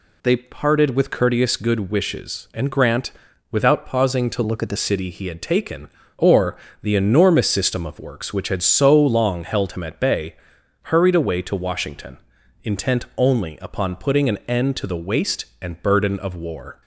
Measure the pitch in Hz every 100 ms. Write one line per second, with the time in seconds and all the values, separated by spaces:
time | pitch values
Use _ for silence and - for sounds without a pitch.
0 | _ _ 127 123 - - 147 151 147 123
1 | 135 - 123 120 123 - 110 113 95 104
2 | - - 50 - - - 135 139 123 117
3 | - - _ _ _ 110 127 147 - 127
4 | 131 127 120 - 107 110 107 101 - 95
5 | 92 - 92 82 - 185 220 73 73 _
6 | _ - 180 127 90 - - _ 104 101
7 | 98 127 185 156 - - - 92 80 -
8 | 76 71 - 101 - 90 - - 139 151
9 | 147 113 110 87 82 107 98 - 82 -
10 | 131 95 80 - _ _ _ _ - 165
11 | 180 175 110 90 90 95 90 87 85 71
12 | - 65 _ _ _ _ 113 101 - 123
13 | - - 127 127 85 78 92 - 95 87
14 | - 139 127 104 - 123 135 131 92 85
15 | 85 123 196 - - _ 90 82 101 101
16 | 98 98 95 90 82 76 64 -